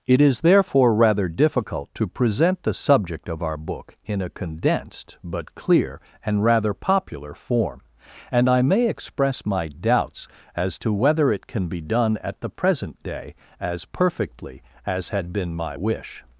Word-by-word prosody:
It 130 Hz, +1 st, +6 dB
is 140 Hz, -5 st, +5 dB
therefore 165 Hz, -, +6 dB
rather 105 Hz, -4 st, +4 dB
difficult 85 Hz, -, 0 dB
to -, -, -1 dB
present 165 Hz, -, +1 dB
the -, -, 0 dB
subject 95 Hz, -, +1 dB
of 80 Hz, +1 st, -5 dB
our 80 Hz, -1 st, -2 dB
book 75 Hz, -, -9 dB
in 100 Hz, -2 st, -3 dB
a 90 Hz, -, -5 dB
condensed 80 Hz, -4 st, -3 dB
but 85 Hz, -, -7 dB
clear -, -, +1 dB, 0.2 s
and 105 Hz, -1 st, +1 dB
rather 110 Hz, -2 st, +3 dB
popular 180 Hz, -, -2 dB
form, 120 Hz, -4 st, -2 dB, 0.5 s
and 125 Hz, +1 st, +4 dB
I 125 Hz, 0 st, +5 dB
may 205 Hz, -, +4 dB
express 135 Hz, -, -2 dB
my 95 Hz, -5 st, -1 dB
doubts 75 Hz, +2 st, -1 dB, 0.3 s
as 90 Hz, 0 st, -2 dB
to 110 Hz, -, -1 dB
whether 140 Hz, +5 st, +3 dB
it 100 Hz, -, -6 dB
can 95 Hz, -6 st, -3 dB
be 85 Hz, 0 st, -5 dB
done 110 Hz, +6 st, +1 dB
at -, -, -8 dB
the -, -, -4 dB
present -, -, -2 dB
day -, -, -8 dB, 0.2 s
as 85 Hz, +1 st, -4 dB
perfectly 100 Hz, -, -3 dB, 0.2 s
as 90 Hz, -1 st, -1 dB
had 90 Hz, -4 st, -3 dB
been 90 Hz, -5 st, -3 dB
my 80 Hz, -4 st, -5 dB
wish. 105 Hz, +9 st, -4 dB
105 Hz, 165 wpm, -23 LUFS, 85-130 Hz, 0.5 s, It